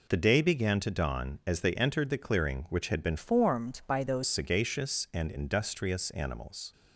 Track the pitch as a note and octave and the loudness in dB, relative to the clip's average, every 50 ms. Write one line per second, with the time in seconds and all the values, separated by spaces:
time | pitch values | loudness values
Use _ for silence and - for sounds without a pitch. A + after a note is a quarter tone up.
0 | _ _ - F2 E2+ G#2+ A#2+ D3 D3+ F3 E3+ C3 A2+ G#2+ G#2 G2+ - A2 F2+ F#2 | _ _ 0 4 6 6 6 8 6 4 2 2 2 2 2 2 0 0 0 0
1 | E2+ C#2+ C2 B1+ B1+ C2 C#2+ - _ F#2 F2 D#2+ - F#2 - - A#2 C#3+ - D#3 | 0 0 0 -2 -4 -6 -6 -6 _ -2 -2 2 2 0 2 2 0 0 0 -2
2 | D3 C3 C#3 - - - A#2 F#2 D#2 C#2+ C2 C2 C#2+ - - F2 - - F#2 E2 | -2 -2 -2 -4 0 0 2 2 2 0 -2 -4 -6 -2 -2 -2 0 0 -2 0
3 | D#2 E2 D#2+ - - - A#3 A#3+ A#3+ F#3+ C3+ A#2 A#2 B2 - - - - C3+ C3+ | 0 -2 -2 -2 -2 0 2 4 4 4 2 0 -2 -6 -8 -10 -4 -2 -2 -2
4 | C3+ C3 C3 B2+ C3 - - - D2 - F2 G2 A#2 - - - C3+ C#3 - - | 0 -2 -2 -2 -2 -2 -2 -4 0 0 2 2 2 0 -2 -4 -4 -4 -4 -6
5 | - _ - E2+ D#2+ D2+ - C2+ D2 C#2+ F2+ G#2 G2+ - - - - F#2 F#2 F2+ | -6 _ -4 -2 -2 -2 -2 -4 -2 0 0 0 0 -2 -6 -4 -2 -2 -2 -2
6 | - - - - D2+ C2 B1 A1+ A1+ - - - - - _ _ _ _ _ | -4 -6 -4 -4 -4 -4 -6 -8 -12 -12 -12 -12 -14 -14 _ _ _ _ _